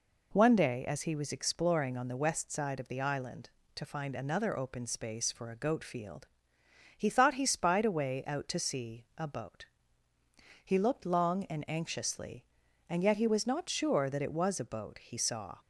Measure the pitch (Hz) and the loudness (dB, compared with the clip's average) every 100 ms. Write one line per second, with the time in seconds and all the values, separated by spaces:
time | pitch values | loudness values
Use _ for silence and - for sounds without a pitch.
0 | _ _ _ 190 233 220 143 123 - 147 | _ _ _ 6 8 8 6 2 -2 -4
1 | - 151 143 139 - - 170 165 135 127 | -2 -4 -4 -4 -4 0 2 2 0 -4
2 | 127 127 151 156 - - 143 135 120 127 | -4 0 0 -2 -6 -4 -4 -4 -6 -4
3 | 139 139 127 113 117 _ _ - 147 147 | -2 -2 -4 -10 -16 _ _ -12 -8 -6
4 | 139 120 135 170 214 135 131 123 120 - | -6 -4 -2 0 0 -2 -4 -6 -6 -6
5 | 117 113 - - 117 113 151 160 - 127 | -6 -4 -4 -4 -10 -4 -2 -2 -4 -10
6 | 104 78 - _ _ _ _ - - - | -10 -12 -16 _ _ _ _ -20 -20 -2
7 | 214 - 269 262 269 - 175 185 226 160 | 2 6 6 4 0 2 4 4 2 0
8 | 135 131 - 143 - - - 135 117 117 | 0 -2 -2 -6 -4 -4 -2 -4 -8 -12
9 | - - 160 131 98 _ - _ _ _ | -18 -10 -8 -6 -10 _ -20 _ _ _
10 | _ _ _ _ - - - 190 214 269 | _ _ _ _ -20 -20 0 2 2 0
11 | 175 175 170 185 - 151 - 156 165 - | 0 2 4 0 -2 -6 -4 -4 -4 -4
12 | - - - 120 _ _ _ _ _ 175 | -4 -6 -10 -12 _ _ _ _ _ 2
13 | 196 208 226 214 226 294 359 - 311 160 | 2 4 4 2 2 -2 -2 -2 2 2
14 | 135 143 143 151 185 180 117 113 101 - | 2 -2 -2 0 0 -2 -6 -6 -8 -14
15 | - 117 - 117 95 - | -12 -4 -2 -2 -8 -12